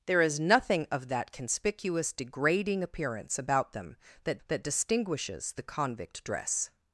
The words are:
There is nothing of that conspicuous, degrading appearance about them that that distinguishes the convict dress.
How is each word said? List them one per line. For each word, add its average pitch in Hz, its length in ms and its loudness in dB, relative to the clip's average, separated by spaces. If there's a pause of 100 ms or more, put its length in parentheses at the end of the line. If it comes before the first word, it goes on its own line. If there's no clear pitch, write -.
There 180 160 4
is 151 180 4
nothing 180 520 4
of 127 180 -2
that 127 220 -2
conspicuous, 165 800 -2
degrading 180 720 0
appearance 131 540 -4
about 135 360 2
them 90 240 -8 (260)
that - 240 -2
that - 180 -2
distinguishes 160 880 -2
the - 100 -10
convict 120 600 -6
dress. - 460 -4 (240)